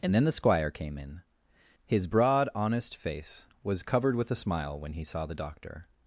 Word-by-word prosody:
And 95 - +2
then 115 - +6
the 160 - +4
squire 80 - +4
came 75 -2 -9
in. 70 +4 -13 0.6
His 100 -4 +1
broad, 130 +8 +4
honest 115 +3 0
face - - -8 0.2
was 95 -3 -1
covered 130 +4 +2
with 120 +1 -2
a 125 - 0
smile 80 -9 -2
when 75 +1 -10
he 80 0 -8
saw 80 +1 -2
the - - -9
doctor. - - -11
95 Hz, 200 wpm, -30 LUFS, 80-120 Hz, 0.6 s, then